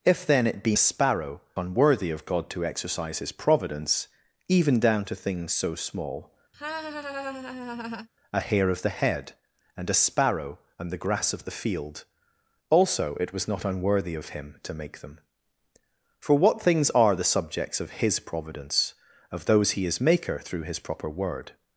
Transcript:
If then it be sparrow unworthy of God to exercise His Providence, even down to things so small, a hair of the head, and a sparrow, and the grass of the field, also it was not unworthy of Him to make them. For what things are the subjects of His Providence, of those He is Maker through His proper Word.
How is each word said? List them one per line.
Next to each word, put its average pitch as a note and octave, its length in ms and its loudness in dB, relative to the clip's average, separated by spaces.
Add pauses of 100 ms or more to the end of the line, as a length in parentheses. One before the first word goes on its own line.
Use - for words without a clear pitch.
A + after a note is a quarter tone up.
If F3+ 220 4
then B2+ 220 4
it - 160 -2
be A2 140 4
sparrow F2 640 0 (140)
unworthy G2+ 540 2
of D#2 160 -6
God F2 240 -2
to E2+ 160 -4
exercise D#2+ 540 -6
His - 120 -8
Providence, D#2+ 760 0 (400)
even D3+ 320 4
down G#2+ 240 4
to G2+ 120 -6
things F2 360 -4
so E2 240 -2
small, D2 560 -8 (2000)
a G2 80 0
hair G2 280 2
of F2+ 120 -2
the G#2 80 0
head, F#2 440 -2 (440)
and F2+ 120 -4
a F#2+ 60 0
sparrow, E2+ 640 0 (180)
and F2 140 -6
the F2+ 60 -4
grass G2 340 0
of F#2+ 140 -8
the F#2 60 -6
field, D2+ 520 -4 (680)
also B2 460 4
it - 160 -2
was F#2+ 160 -4
not G2+ 180 -4
unworthy F#2+ 480 0
of D#2 160 -8
Him D2 340 -10
to F2 100 -8
make D2+ 260 -10
them. D2 200 -16 (1000)
For D3 180 4
what G#3 240 4
things E3 280 4
are A2 260 6
the F2+ 80 -4
subjects - 560 -2
of - 220 -6
His G#2+ 180 2
Providence, D2+ 760 -4 (380)
of F2 140 -8
those G#2+ 260 6
He F#2+ 140 -2
is F2 160 -2
Maker C#3 380 2
through E2 240 -6
His E2 160 -6
proper D#2+ 300 -6
Word. D#2 440 -6 (240)